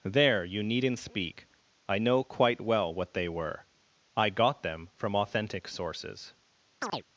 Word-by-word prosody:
There 140 +4 +5
you 100 +4 -4
needn't 125 +3 +1
speak; 95 -8 -6 0.4
I 100 0 +1
know 125 +3 +4
quite 120 -3 +3
well 110 -7 +2
what 90 +1 -5
they 90 -1 -1
were; 85 -1 -6 0.5
I - - +5
got - - +3
them 80 +2 -6
from 105 -3 -3
authentic 100 -2 -1
sources. - - -8
105 Hz, 140 wpm, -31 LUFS, 90-120 Hz, 0.5 s, There